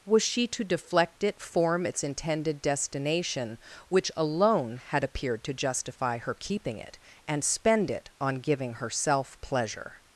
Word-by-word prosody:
Was 220 +1 +5
she 240 +1 +3
to 235 - -3
deflect 175 -1 +1
it 205 0 +1
form 170 0 +1
its 175 - -1
intended 155 +1 -2
destination, 140 -4 -1 0.3
which 185 +1 +3
alone 160 - +3
had 140 +3 -1
appeared 130 -4 -3
to 145 - -4
justify 125 -2 -1
her 120 - -4
keeping 200 +1 -5
it, - - -14 0.3
and 150 -1 -1
spend 225 +1 +4
it - - -7
on 135 -1 0
giving 130 -2 -1
herself 135 +4 0
pleasure? 120 -6 -4
150 Hz, 150 wpm, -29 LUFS, 130-175 Hz, 0.3 s, Was